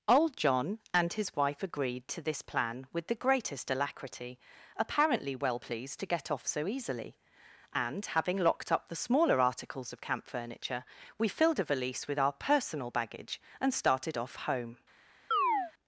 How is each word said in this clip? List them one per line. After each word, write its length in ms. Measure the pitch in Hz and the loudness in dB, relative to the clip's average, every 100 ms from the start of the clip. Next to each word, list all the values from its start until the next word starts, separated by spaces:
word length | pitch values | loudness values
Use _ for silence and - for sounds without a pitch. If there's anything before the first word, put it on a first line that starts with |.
| - | 6
Old 280 | 262 320 | 6 6
John 440 | - 147 127 143 220 _ | 2 2 2 0 -6 _
and 180 | 180 170 | 0 0
his 220 | - - | -2 -4
wife 260 | - 143 143 | 0 0 0
agreed 460 | 180 147 131 123 - | -6 -2 -2 -2 -8
to 160 | - | -6
this 180 | 151 151 | -4 -6
plan 460 | - 143 117 120 135 | -2 -2 -2 -4 -6
with 140 | 170 | -8
the 180 | - 233 | -4 0
greatest 460 | 254 269 - 139 - | 2 2 0 -8 -2
alacrity, 680 | 131 143 - 135 - 123 127 - - - | 0 -2 -4 -12 -10 -12 -12 -20 -20 -18
apparently 600 | - 220 - 311 269 139 | -6 -2 4 4 4 0
well 240 | 131 135 120 | 0 0 0
pleased 420 | - 117 131 - | -4 -6 -6 -8
to 60 | 190 | -2
get 260 | 165 - | -2 -2
off 160 | 139 - | -4 -2
so 200 | 151 160 | -2 -2
easily; 500 | 262 233 120 113 - _ _ - - - | -4 -4 -4 -6 -14 _ _ -20 -20 -6
and, 320 | 139 120 160 - | -4 -2 -4 0
having 320 | 160 165 190 | 0 0 4
locked 340 | 170 - - | 4 2 0
up 160 | 165 - | -2 -2
the 80 | 170 | -10
smaller 460 | - 262 320 135 | 0 2 4 6
articles 500 | 123 123 - 135 127 | 4 2 -10 -10 -10
of 80 | - | -10
camp 260 | - 123 - | -4 -4 -4
furniture, 600 | 127 117 - - 127 - - - - | -6 -6 -10 -6 -6 -8 -20 -20 -2
we 100 | 220 | -2
filled 320 | - 330 285 | 4 2 4
a 60 | 170 | 0
valise 420 | 135 127 123 - | 0 0 -4 -4
with 100 | 143 | 2
our 140 | 139 | 2
personal 580 | - - 285 - 151 123 | 0 2 2 2 -6 -2
baggage 520 | 120 117 - 113 - - - | -2 -2 -8 -10 -12 -12 -2
and 140 | 269 | -2
started 460 | - 151 131 - 131 | 2 4 4 2 -4
off 180 | 123 - | -6 -6
home. 440 | - 131 117 120 _ _ _ _ _ 1077 1047 831 679 _ | -2 -2 -4 -12 _ _ _ _ _ 2 4 2 -2 _